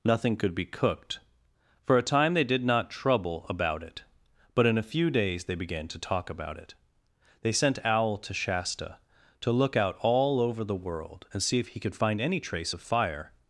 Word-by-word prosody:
Nothing 115 0 +3
could 100 -4 -1
be 90 - -2
cooked. - - -2 0.7
For 130 - +6
a 120 - +3
time 145 +6 +4
they 165 -3 +5
did 130 -1 +1
not 120 -1 +3
trouble 90 -11 0
about - - -1
it, - - -13 0.5
but 120 - +6
in 115 -1 +5
a 110 - +1
few 160 +9 +1
days 95 - 0
they 90 - -3
began 85 -3 -6
to 85 - -9
talk 90 +1 -3
about - - -8
it. - - -17 0.7
They 115 - +1
sent 135 +4 +3
Owl 110 -2 +3
to 100 -2 -10
Shasta 90 -2 -3 0.4
to - - 0
look 135 +3 +2
out 95 -3 +2
all 130 +4 +3
over 120 -2 0
the 105 -1 -3
world 90 0 -9
and 100 -2 -3
see 125 +7 +3
if 120 - -3
he - - -12
could 110 -4 -4
find 110 -1 +1
any 170 +4 +1
trace 85 -9 -4
of - - -9
fire. - - -1
110 Hz, 205 wpm, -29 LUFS, 95-125 Hz, 0.7 s, For